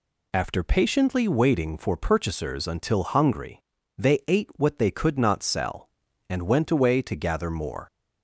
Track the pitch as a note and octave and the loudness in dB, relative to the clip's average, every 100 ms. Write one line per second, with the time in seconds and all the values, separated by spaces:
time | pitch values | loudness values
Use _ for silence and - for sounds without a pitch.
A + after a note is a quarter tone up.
0 | _ _ _ F#2 F#2 F#2+ E2+ F#3+ G3+ - | _ _ _ -4 -2 -4 0 2 2 2
1 | C4+ B3+ A3 B2 C3 F#2+ D#2 D#2 - F2 | 2 2 0 4 4 2 -2 -4 -4 -2
2 | - A3 - - C#2+ C2+ - E2 - G#2 | 2 2 0 -4 -6 -6 -6 -6 -2 -2
3 | E2+ C3+ D3 - - - _ _ _ - | 2 2 2 0 -8 -16 _ _ _ -2
4 | C3 D3 - G3 - - D3 - G#2 - | 0 0 2 -2 -2 -2 -2 2 -2 2
5 | D#3+ C3+ A2+ G2 - - B1 - _ _ | -2 2 0 0 -2 -4 -4 -8 _ _
6 | _ _ _ F2+ F2 C3+ D#3 D#3 B2 B2+ | _ _ _ -6 0 0 2 2 4 2
7 | - D#2 E2+ D#2+ E2+ E2 D2 G1+ - _ | -2 -4 -2 -2 -4 -4 -6 -8 -14 _
8 | _ _ | _ _